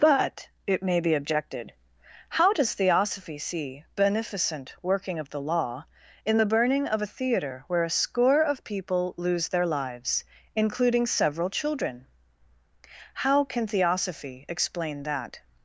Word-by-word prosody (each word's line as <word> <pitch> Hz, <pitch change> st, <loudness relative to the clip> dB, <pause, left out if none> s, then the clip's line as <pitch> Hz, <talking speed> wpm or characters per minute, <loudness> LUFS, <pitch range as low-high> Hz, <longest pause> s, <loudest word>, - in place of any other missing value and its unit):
But, 295 Hz, -3 st, +4 dB, 0.2 s
it 190 Hz, -2 st, +1 dB
may 180 Hz, -2 st, +2 dB
be 165 Hz, -1 st, +2 dB
objected, 150 Hz, +1 st, -2 dB, 0.5 s
how 360 Hz, +5 st, +5 dB
does 285 Hz, -, +2 dB
theosophy 190 Hz, -3 st, +1 dB
see 145 Hz, -2 st, -6 dB
"beneficent 200 Hz, -8 st, 0 dB
working 185 Hz, -2 st, -1 dB
of 150 Hz, -3 st, -7 dB
the 145 Hz, -, -6 dB
law" 150 Hz, -3 st, -2 dB, 0.4 s
in 220 Hz, +1 st, +3 dB
the 220 Hz, 0 st, +5 dB
burning 245 Hz, +6 st, +3 dB
of 215 Hz, -1 st, 0 dB
a 210 Hz, -1 st, -4 dB
theater 145 Hz, -, -2 dB
where 175 Hz, -1 st, +1 dB
a 165 Hz, -, -1 dB
score 255 Hz, -, +4 dB
of 290 Hz, -4 st, 0 dB
people 185 Hz, -3 st, -2 dB
lose 175 Hz, -1 st, 0 dB
their 180 Hz, -1 st, +1 dB
lives, 130 Hz, -6 st, -1 dB, 0.3 s
including 240 Hz, +2 st, +2 dB
several 170 Hz, -1 st, +1 dB
children? 220 Hz, -, -3 dB, 1.1 s
How 280 Hz, +2 st, +3 dB
can 245 Hz, -4 st, -2 dB
theosophy 175 Hz, -, -1 dB
explain 165 Hz, -4 st, -2 dB
that? 145 Hz, -5 st, -5 dB
180 Hz, 140 wpm, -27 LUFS, 155-225 Hz, 1.1 s, how